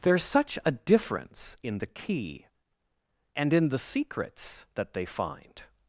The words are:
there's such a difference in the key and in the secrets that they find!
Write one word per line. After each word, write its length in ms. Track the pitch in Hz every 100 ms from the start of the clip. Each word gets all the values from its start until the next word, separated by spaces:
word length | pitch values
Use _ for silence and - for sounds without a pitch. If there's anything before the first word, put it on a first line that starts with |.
there's 220 | 185 180
such 340 | - 277 294 -
a 60 | -
difference 840 | 131 - 214 - 82 60 - - -
in 160 | 123 101
the 80 | 104
key 600 | - - 180 87 71 _ _ _ _ _ _ _ _ _ -
and 180 | 147
in 140 | 165 160
the 100 | 131
secrets 880 | - 277 302 - - - - - -
that 200 | - 98
they 120 | 95 90
find! 580 | - 98 - - - - _